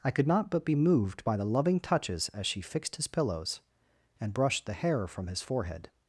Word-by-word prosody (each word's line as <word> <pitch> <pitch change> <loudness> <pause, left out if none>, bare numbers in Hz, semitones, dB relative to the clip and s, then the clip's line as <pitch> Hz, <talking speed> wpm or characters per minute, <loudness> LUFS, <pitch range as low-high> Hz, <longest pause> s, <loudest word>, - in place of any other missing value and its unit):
I 130 - +2
could 140 +2 +2
not 205 +5 +3
but 170 -3 0
be 155 - +3
moved 145 - +3
by 115 - +1
the 100 - -2
loving 140 - +3
touches 90 - 0
as 100 0 -7
she 100 -1 0
fixed 155 - -4
his 155 -3 -1
pillows 85 - -2 0.6
and 105 -3 -5
brushed 135 +1 +2
the 105 - -5
hair 150 - 0
from 90 +2 -8
his 90 0 -3
forehead. 90 -11 -5
125 Hz, 215 wpm, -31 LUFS, 95-155 Hz, 0.6 s, not